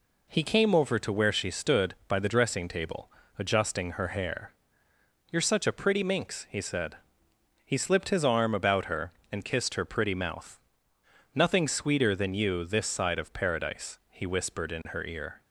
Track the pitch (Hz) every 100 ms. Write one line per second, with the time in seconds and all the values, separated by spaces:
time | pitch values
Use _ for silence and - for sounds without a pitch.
0 | _ _ _ - 151 220 220 175 139 113
1 | - 101 107 - 92 - - 123 92 -
2 | _ 98 101 117 117 98 87 85 80 -
3 | - - _ - 98 107 107 - 87 -
4 | 90 98 87 - - _ _ _ _ _
5 | _ _ _ 165 - 214 - - 196 202
6 | 190 190 - - - 104 - 92 80 -
7 | _ _ _ _ _ _ _ 139 - 185
8 | - 190 143 113 113 104 98 98 92 78
9 | 85 _ _ 104 - 127 - - 87 -
10 | 104 92 87 80 - - _ _ _ _
11 | _ _ _ 135 170 190 156 - 147 147
12 | 117 95 95 95 104 87 85 107 - -
13 | 90 82 78 - 95 80 76 - - -
14 | _ - 92 90 - - 80 82 - 87
15 | 78 82 76 - _